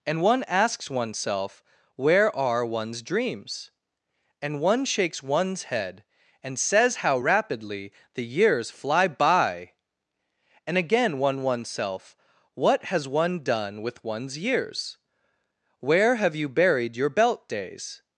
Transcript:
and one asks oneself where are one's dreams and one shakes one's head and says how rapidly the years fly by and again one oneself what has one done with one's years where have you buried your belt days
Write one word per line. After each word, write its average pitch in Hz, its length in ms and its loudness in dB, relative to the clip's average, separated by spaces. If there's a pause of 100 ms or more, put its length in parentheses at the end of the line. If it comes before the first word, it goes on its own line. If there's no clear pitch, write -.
and 160 160 0
one 147 260 4
asks 202 420 0
oneself 107 720 -4 (320)
where 175 400 4
are 123 300 2
one's 113 360 -4
dreams 156 720 -6 (720)
and 147 180 -4
one 214 260 2
shakes 180 360 -2
one's 175 420 -2
head 95 400 -4 (380)
and 131 160 -8
says 233 400 2
how 139 220 2
rapidly 113 760 -2 (240)
the 123 100 -4
years 135 460 2
fly 165 360 0
by 139 680 2 (920)
and 170 120 0
again 185 420 2
one 135 240 0
oneself 117 720 -4 (400)
what 202 300 2
has 160 220 -2
one 165 320 0
done 110 420 -2
with 120 220 -8
one's 123 340 -8
years 180 600 -6 (840)
where 202 380 4
have 185 180 0
you 151 140 -4
buried 123 480 2
your 135 120 0
belt 214 380 0
days 92 560 -10 (140)